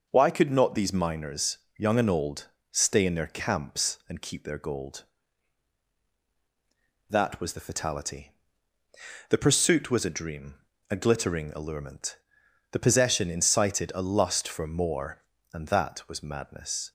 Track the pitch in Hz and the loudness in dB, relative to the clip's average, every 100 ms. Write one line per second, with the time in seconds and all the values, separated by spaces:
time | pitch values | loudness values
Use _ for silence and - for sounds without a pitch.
0 | _ 123 151 165 156 135 123 113 95 92 | _ 6 6 4 4 6 4 4 0 0
1 | 85 78 76 71 - - _ - 107 117 | 0 -2 -8 -4 -4 -4 _ -2 2 4
2 | 113 85 73 73 - _ _ - - 113 | 2 2 0 -6 -14 _ _ -2 2 4
3 | 95 82 78 - - 92 69 - - - | 4 0 -4 -4 -2 -2 -2 -4 -4 -6
4 | _ 85 - 80 - 73 80 69 69 - | _ -10 -10 -10 -8 -8 -6 -6 -8 -14
5 | _ _ _ _ _ _ _ _ _ _ | _ _ _ _ _ _ _ _ _ _
6 | _ _ _ _ _ _ _ _ _ _ | _ _ _ _ _ _ _ _ _ _
7 | _ 104 101 - 87 - - - 80 73 | _ 0 0 -2 -8 -8 -8 -4 -4 -4
8 | - 71 71 _ _ _ _ _ _ - | -8 -12 -16 _ _ _ _ _ _ -20
9 | - - - - 147 135 - 160 - 117 | -20 -20 0 2 4 4 4 4 4 0
10 | 90 76 82 73 69 - _ _ _ 98 | 0 -4 -8 -10 -14 -18 _ _ _ 0
11 | 117 113 98 82 76 76 78 76 69 69 | 2 4 2 -2 -4 -8 -6 -8 -10 -10
12 | - - _ _ _ _ _ - 123 123 | -12 -12 _ _ _ _ _ 0 4 4
13 | 123 - 90 85 - - 101 - 85 92 | 4 2 -2 0 2 4 2 0 -4 -4
14 | 92 104 90 - - - 78 82 87 69 | 0 2 2 0 -4 -8 -6 -2 -2 -2
15 | 73 - _ _ _ 82 80 101 73 - | -6 -12 _ _ _ -12 0 0 0 -10
16 | - 82 76 71 67 73 73 - - | -12 -10 -8 -8 -10 -14 -8 -8 -6